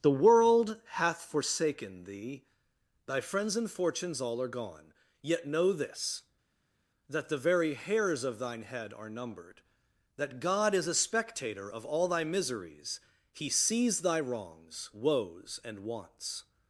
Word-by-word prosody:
The 145 - +7
world 230 +7 +7
hath 170 0 +1
forsaken 140 - -1
thee, 115 +8 -11 0.6
thy - - -1
friends 205 +3 -1
and 230 -2 -1
fortunes 175 -4 -2
all 120 -1 -3
are 130 - -2
gone: 95 -12 -10 0.3
yet 165 +4 -1
know 165 +6 +3
this, - - -4 0.9
that 155 +1 -4
the 150 -2 -1
very 170 0 +3
hairs 195 -3 0
of 125 -5 -4
thine 120 -2 -6
head 110 -1 -9
are 110 +1 -13
numbered, 115 -1 -12 0.5
that 135 -4 -5
God 195 +4 +3
is 175 -3 +2
a 170 - -1
spectator 220 - 0
of 115 -1 -10
all 165 +4 +1
thy 170 -2 +1
miseries, 125 - -4 0.3
he 145 - -6
sees 225 - +4
thy 165 -3 +2
wrongs, 85 - -8
woes, 105 - -2
and 105 -4 -12
wants. 110 -6 -8
145 Hz, 145 wpm, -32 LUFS, 115-180 Hz, 0.9 s, The